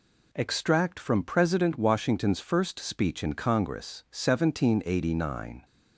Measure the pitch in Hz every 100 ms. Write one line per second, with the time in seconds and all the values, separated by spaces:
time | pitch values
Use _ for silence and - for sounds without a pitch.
0 | _ _ _ - 120 - - 160 175 -
1 | - 110 85 - 175 185 175 151 110 110
2 | - 107 104 92 - 170 190 - - -
3 | 92 - 80 71 123 113 85 58 - -
4 | _ - - 127 160 - 127 107 85 92
5 | 82 82 78 62 57 60 _ _ _